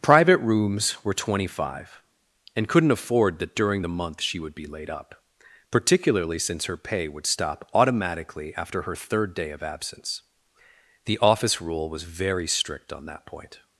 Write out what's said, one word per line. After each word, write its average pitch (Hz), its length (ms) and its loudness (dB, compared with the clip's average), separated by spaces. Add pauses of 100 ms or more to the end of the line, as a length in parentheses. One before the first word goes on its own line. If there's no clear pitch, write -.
Private 160 380 8
rooms 107 640 2
were 101 80 0
twenty 98 320 0
five 71 560 -8 (540)
and 110 120 0
couldn't 160 220 4
afford 110 480 2
that 85 180 -6
during 101 280 0
the 87 60 -4
month 85 340 -4
she - 160 -6
would 78 160 -10
be 80 120 -12
laid 78 220 -12
up, 76 260 -12 (560)
particularly 113 680 2
since 82 260 -4
her 87 140 -6
pay 90 280 -4
would 76 200 -10
stop - 480 -4
automatically 90 840 0
after 85 260 -6
her 85 140 -8
third 107 380 -2
day 80 160 -6
of 73 120 -12
absence. - 600 -10 (800)
The 104 140 -2
office 107 420 4
rule 80 300 -4
was 78 140 -8
very 90 420 -4
strict - 480 -6
on 71 120 -14
that 76 200 -16
point. - 340 -16 (180)